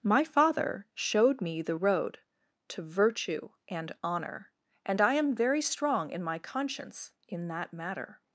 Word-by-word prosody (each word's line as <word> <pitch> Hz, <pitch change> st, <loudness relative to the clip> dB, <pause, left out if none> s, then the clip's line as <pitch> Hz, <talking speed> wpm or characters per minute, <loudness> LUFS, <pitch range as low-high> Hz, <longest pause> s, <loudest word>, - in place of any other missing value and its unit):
My 220 Hz, +7 st, +6 dB
father 305 Hz, -7 st, +3 dB
showed 245 Hz, +4 st, +4 dB
me 165 Hz, -3 st, -3 dB
the 165 Hz, 0 st, -2 dB
road 190 Hz, +4 st, +1 dB, 0.5 s
to 190 Hz, -, -8 dB
virtue 190 Hz, +1 st, +1 dB, 0.2 s
and 165 Hz, -4 st, -6 dB
honor, 175 Hz, +2 st, -4 dB, 0.3 s
and 195 Hz, +1 st, -1 dB
I 210 Hz, +6 st, +6 dB
am 290 Hz, -2 st, +3 dB
very 255 Hz, +6 st, +2 dB
strong 280 Hz, -, 0 dB
in 175 Hz, -, -6 dB
my 165 Hz, -1 st, -3 dB
conscience 275 Hz, +8 st, -6 dB, 0.2 s
in 175 Hz, -3 st, -6 dB
that 170 Hz, +1 st, -6 dB
matter. 170 Hz, +3 st, -8 dB
200 Hz, 150 wpm, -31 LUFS, 170-275 Hz, 0.5 s, My